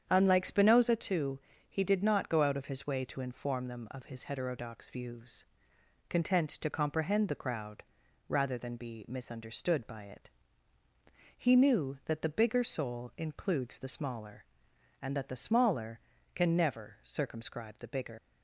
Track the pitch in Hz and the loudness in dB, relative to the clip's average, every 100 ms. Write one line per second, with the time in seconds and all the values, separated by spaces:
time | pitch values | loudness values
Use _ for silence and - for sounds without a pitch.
0 | _ 185 196 185 - - 208 240 240 226 | _ 4 6 4 4 4 6 6 6 2
1 | - 185 139 135 _ _ _ - 190 190 | 0 0 0 -4 _ _ _ -4 2 2
2 | 208 208 - 160 143 139 131 135 - 131 | 4 2 2 2 4 0 -4 -4 -2 -4
3 | 131 - 127 - 143 127 127 123 113 135 | -4 -6 -6 -4 -2 -2 -4 -8 -10 -12
4 | - 127 - 139 127 123 120 117 - 127 | -10 -8 -4 -4 -4 -4 -8 -8 -8 -6
5 | 123 120 120 - - _ _ _ _ _ | -6 -8 -6 -6 -8 _ _ _ _ _
6 | _ 175 160 185 156 - 151 - 147 160 | _ -2 2 2 2 -2 -2 0 0 0
7 | 156 208 202 143 131 117 107 104 - _ | 0 2 2 0 -4 -4 -8 -12 -20 _
8 | _ _ _ 147 139 123 120 120 120 113 | _ _ _ 0 0 -2 -4 -6 -8 -10
9 | - 127 - 113 113 - - 156 113 110 | -6 -2 -2 -2 -6 -2 0 0 -2 -12
10 | 101 - - _ _ _ _ _ _ _ | -12 -16 -20 _ _ _ _ _ _ _
11 | - _ - _ 247 254 277 226 135 139 | -20 _ -20 _ 4 6 6 4 0 -6
12 | - 156 160 175 226 247 240 - 131 120 | -4 -2 -2 2 2 2 0 -2 -2 -4
13 | 120 - 160 - - 156 123 - 127 - | -10 -6 -6 -4 0 0 0 -4 -2 -2
14 | 143 120 107 104 _ _ _ _ _ _ | -2 -4 -10 -14 _ _ _ _ _ _
15 | 135 139 131 - - 233 240 135 113 113 | -4 -2 -2 -2 2 4 4 2 -4 -12
16 | _ _ _ - 175 170 160 120 107 - | _ _ _ 0 2 4 2 -2 -16 -16
17 | - - 139 117 - 120 110 - 113 135 | -6 -2 -2 -4 -8 -8 -10 -12 -6 -4
18 | 123 113 _ _ | -4 -12 _ _